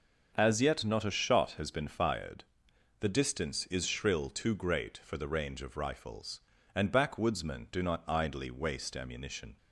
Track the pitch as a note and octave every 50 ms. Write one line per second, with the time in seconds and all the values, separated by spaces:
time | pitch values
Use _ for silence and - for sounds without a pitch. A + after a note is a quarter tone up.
0 | _ _ _ _ _ _ _ - G#2+ A2+ A2+ A2 C3 D3 D#3 - - G#2 A2 A2
1 | G#2+ G2+ - - - - B2+ G#2 C2 - - - D#2 D2+ - - D2+ D2 - -
2 | F2 D#2 C2 G#1+ G1+ G1+ - - - _ _ _ _ _ _ _ _ _ _ _
3 | - G#2 F#2+ C3+ C#3+ - - - F2 D2 - - - - F2+ F#2 F2 - - -
4 | - G#2+ F#2 D#2 C#2+ C2+ - - - A#2 A2 E2+ F2+ F2 E2+ C#2+ A1+ G#1 - -
5 | - - - D2 D2 C#2+ D#2 D#2 D2 C#2 C#2 B1+ C2+ B1 - D2+ C#2+ C#2 C2 -
6 | - A#1+ A1+ G#1+ - - - - _ _ _ _ _ _ _ F#2+ G2+ F2+ - B2+
7 | C#3+ - - - G#2+ A#2 G#2+ E2+ E2 D2+ C2+ A#1+ A#1 - - F2+ F2+ F2+ E2+ D#2+
8 | - D#2+ D#2+ D#2+ D#2+ D2+ C#2 C#2 C2+ B1+ B1 B1 D#2 D#2+ C2+ - - - - C2
9 | B1+ B1+ A#1+ B1 C2+ C2 - - - A1+ - _ _ _